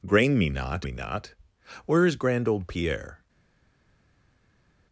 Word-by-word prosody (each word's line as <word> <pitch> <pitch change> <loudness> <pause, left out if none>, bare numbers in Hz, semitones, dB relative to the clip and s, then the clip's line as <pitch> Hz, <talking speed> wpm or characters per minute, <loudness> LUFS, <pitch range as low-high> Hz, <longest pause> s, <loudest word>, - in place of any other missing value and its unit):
Grain 110 +8 +5
me 90 -9 +3
not, 65 0 -5
me 70 - -7
not; 65 0 -8 0.5
Where 170 +4 +5
is 165 -6 +2
grand 120 -2 0
old 100 -5 -1
Pierre?" 85 -2 -5
100 Hz, 120 wpm, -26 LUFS, -, 0.5 s, Grain